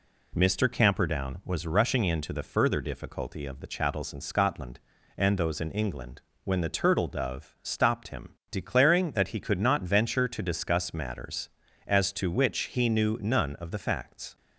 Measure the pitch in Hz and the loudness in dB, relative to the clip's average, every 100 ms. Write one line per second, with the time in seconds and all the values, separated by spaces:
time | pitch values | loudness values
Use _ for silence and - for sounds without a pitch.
0 | _ _ _ 85 92 - 127 - 107 98 | _ _ _ 2 2 4 0 4 4 4
1 | 82 73 67 67 - 87 80 87 117 131 | 0 0 -2 -6 -4 -4 2 2 2 2
2 | 95 82 - 73 - 113 131 87 69 67 | 2 0 -2 -6 -2 0 2 0 -2 -6
3 | 71 - 64 78 71 69 76 - 73 76 | -6 -6 -6 -6 -8 -8 -10 -2 -2 -2
4 | 71 71 - - 98 - 65 60 _ _ | -6 -8 -4 0 0 0 -10 -10 _ _
5 | _ - 98 98 82 78 80 104 107 73 | _ 0 2 2 0 0 -4 -2 -2 -4
6 | 62 - _ _ - 92 82 - 180 151 | -10 -14 _ _ -2 0 0 0 2 2
7 | 82 - 65 65 - _ - - 117 120 | 0 -2 -4 -6 -12 _ -12 2 2 2
8 | - 64 - _ _ 98 - 127 143 175 | -6 -12 -12 _ _ -6 2 4 6 4
9 | 175 113 95 104 - 92 117 143 90 101 | 2 0 0 -2 0 2 2 2 2 2
10 | 117 - 123 - 90 82 - 87 - 80 | 2 0 -2 -2 -4 -4 0 0 0 -6
11 | 65 60 - - - _ _ _ - 101 | -6 -8 -8 -10 -10 _ _ _ 0 2
12 | 95 - 90 95 131 - - 127 120 110 | 2 -2 -2 2 0 0 -6 -2 2 2
13 | 107 110 117 127 71 71 85 104 - 76 | 2 0 0 0 0 -4 -6 -6 -4 -4
14 | - - - - _ | -6 -16 -16 -16 _